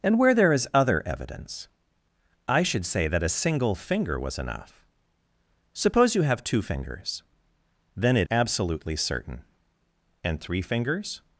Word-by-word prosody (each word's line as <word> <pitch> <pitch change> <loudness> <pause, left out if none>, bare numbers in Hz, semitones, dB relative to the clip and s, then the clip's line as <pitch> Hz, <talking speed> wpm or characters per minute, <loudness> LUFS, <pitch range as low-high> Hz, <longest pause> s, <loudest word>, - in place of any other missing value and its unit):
"And 205 +4 +4
where 260 +1 +7
there 200 -9 +6
is 130 -4 +1
other 135 -1 +4
evidence?" - - -9 0.8
"I 155 - +4
should 120 - -1
say 85 -2 0
that 85 +1 -1
a 80 - 0
single 125 - 0
finger 185 - -3
was - - -6
enough." - - -10 0.9
"Suppose 235 +2 +4
you 185 - +3
have 125 -5 0
two 115 -2 0
fingers?" 70 -8 -7 0.7
"Then 125 +1 +3
it - - +2
absolutely 95 -9 0
certain." - - -4 0.8
"And 80 -3 -3
three 90 +3 -4
fingers?" 150 - -3
120 Hz, 140 wpm, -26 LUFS, -, 0.9 s, where